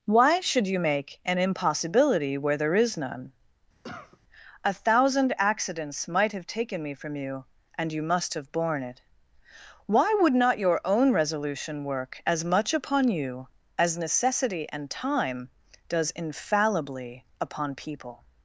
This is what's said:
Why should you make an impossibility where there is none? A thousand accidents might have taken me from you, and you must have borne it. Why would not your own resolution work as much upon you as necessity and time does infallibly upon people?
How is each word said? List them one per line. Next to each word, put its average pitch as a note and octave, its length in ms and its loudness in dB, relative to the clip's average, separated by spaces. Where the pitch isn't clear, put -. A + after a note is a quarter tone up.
Why B3+ 320 6
should C4 260 0
you F#3 140 0
make D3 460 -2
an F3+ 120 0
impossibility F3+ 960 2
where D3 220 0
there D3+ 160 0
is A3 240 2
none? C3 360 -8
A G3+ 80 0
thousand C4 680 2
accidents F3 720 -2
might G3 240 2
have F#3+ 140 -8
taken A3 360 -6
me D3 120 -6
from D3 240 -8
you, C3+ 260 -6
and E3 140 -2
you D#3 100 -2
must E3+ 340 -2
have C#3+ 180 -8
borne E3 280 -2
it. B2 200 -10
Why E4 360 4
would D#4 120 6
not B3 240 4
your F3+ 280 2
own A#3+ 260 4
resolution D3 720 -2
work C3+ 420 -6
as E3 200 0
much F#3+ 280 2
upon C4+ 360 0
you C3 400 -4
as E3+ 200 2
necessity F#3+ 720 -2
and D3 200 -8
time C3 600 -4
does E3 220 0
infallibly D3+ 1120 -2
upon D3 380 -4
people? C3 480 -12